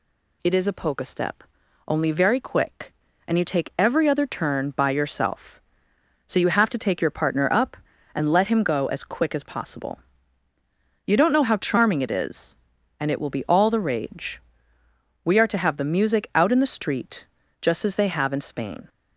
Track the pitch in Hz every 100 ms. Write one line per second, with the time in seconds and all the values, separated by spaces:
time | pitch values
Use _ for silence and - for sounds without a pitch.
0 | _ _ _ _ 180 185 190 190 165 139
1 | 139 - - - - _ _ _ - 156
2 | 160 156 185 254 - 165 - _ - _
3 | _ _ - 170 175 180 - - 214 277
4 | 302 277 285 - 156 139 139 135 139 139
5 | 143 - 101 - - - _ _ _ _
6 | _ _ _ 185 175 180 220 220 208 175
7 | 160 - 151 135 139 151 254 - _ _
8 | _ - 151 170 196 226 196 147 135 139
9 | - - 160 147 - 131 - - - -
10 | _ _ _ _ _ _ _ _ _ _
11 | - 214 320 302 233 214 - 208 226 156
12 | 123 98 76 - - - _ _ _ _
13 | 151 147 147 139 - 180 220 226 170 117
14 | - - - - _ _ _ _ _ _
15 | _ _ 170 208 226 190 175 147 143 175
16 | 214 214 - 160 190 254 269 - - 131
17 | - - - _ _ _ - 170 208 190
18 | 202 160 135 139 - - 107 82 - _
19 | _